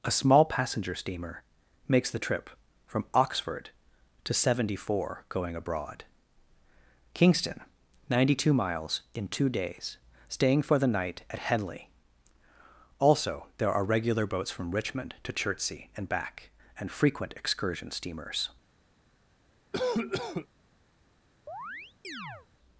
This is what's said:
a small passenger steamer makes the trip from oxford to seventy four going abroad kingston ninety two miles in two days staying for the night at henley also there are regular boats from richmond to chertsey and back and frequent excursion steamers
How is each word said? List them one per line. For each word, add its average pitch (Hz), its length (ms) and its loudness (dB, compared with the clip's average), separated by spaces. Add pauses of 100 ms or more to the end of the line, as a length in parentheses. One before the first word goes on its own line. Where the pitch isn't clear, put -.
a - 80 0
small 135 340 8
passenger 110 500 -4
steamer 85 480 -8 (440)
makes 127 220 4
the - 80 -6
trip - 320 -4 (380)
from - 260 -4
oxford - 560 0 (540)
to - 100 -4
seventy 113 580 0
four 90 380 -2
going 87 260 -4
abroad 80 500 -6 (1080)
kingston - 460 4 (500)
ninety 131 280 4
two 156 140 2
miles 90 500 0 (120)
in 104 140 -4
two 139 200 0
days 98 500 -4 (320)
staying 139 320 4
for 143 180 4
the 135 80 4
night 92 420 -2
at - 100 -6
henley - 500 -2 (1080)
also 139 500 4 (100)
there 104 160 2
are 101 100 2
regular 110 420 2
boats 95 240 -4
from 87 220 -6
richmond 110 520 -6
to - 100 -8
chertsey - 640 -6
and 98 100 -6
back - 420 -6 (300)
and 98 100 -6
frequent - 440 0
excursion - 580 -6
steamers - 600 -8 (4000)